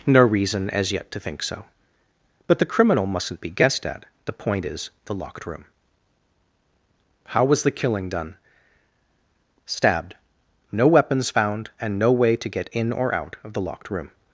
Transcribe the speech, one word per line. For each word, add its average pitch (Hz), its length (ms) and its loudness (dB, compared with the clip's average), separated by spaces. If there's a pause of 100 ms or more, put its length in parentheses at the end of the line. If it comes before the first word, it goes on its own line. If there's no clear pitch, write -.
"No 135 160 8
reason 101 480 2
as 98 220 -2
yet - 200 -6
to - 80 -10
think 76 240 -8
so. - 240 -10 (800)
But 170 100 4
the 180 80 2
criminal 180 400 2
mustn't 92 340 -4
be 85 100 -8
guessed - 360 0
at. - 200 -10 (200)
The - 60 -6
point 98 340 -4
is, 76 240 -10 (160)
the 107 80 -8
locked 80 320 -10
room." - 200 -12 (1600)
"How 113 180 2
was 139 200 2
the 139 80 2
killing 101 380 -2
done?" 82 260 -6 (1300)
"Stabbed. 90 480 0 (580)
No 113 160 4
weapons 139 420 4
found 107 400 -2 (100)
and 104 180 -4
no 113 140 4
way 120 240 4
to 113 120 -10
get 92 240 -6
in 117 200 -2
or 123 220 -2
out 82 300 -8
of 107 100 -16
the 104 80 -4
locked - 280 -8
room. 80 200 -8 (240)